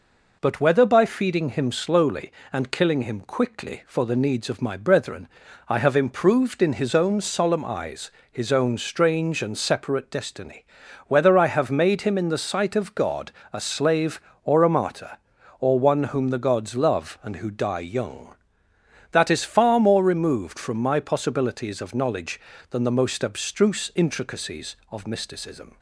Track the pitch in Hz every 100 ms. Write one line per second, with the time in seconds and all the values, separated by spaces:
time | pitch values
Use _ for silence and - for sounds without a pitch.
0 | _ _ _ _ 139 - 151 170 240 226
1 | 220 - 190 170 156 135 127 - - 170
2 | 151 90 - - - 135 131 - 175 147
3 | 113 104 - - 247 - - - _ -
4 | 117 123 139 123 - 113 117 95 110 185
5 | - 90 92 - - - - 117 139 135
6 | 131 - 175 240 254 - 170 120 131 160
7 | 185 208 - - 170 170 131 95 82 67
8 | - _ _ - 113 135 123 117 - -
9 | 170 160 160 156 107 110 - 147 - 135
10 | - 131 - - 87 - _ - - -
11 | _ 143 170 185 165 135 127 139 180 202
12 | 214 196 170 156 - 190 202 214 196 -
13 | 107 73 - - - 107 - - 147 160
14 | 156 - _ _ - 151 165 156 98 -
15 | - - _ _ - _ 131 127 135 143
16 | 139 139 131 127 135 120 107 120 151 117
17 | - - 110 95 110 104 107 87 87 117
18 | 95 65 64 - _ _ _ _ _ -
19 | _ 165 165 160 - - 233 233 208 196
20 | 185 170 165 120 85 - - 113 123 151
21 | 139 147 147 131 123 - 110 95 98 123
22 | 131 98 82 - - - - 127 120 123
23 | 127 - 117 104 - - 208 - - -
24 | 165 - 127 117 - 80 - - _ 110
25 | 101 110 - - 85 76 58 _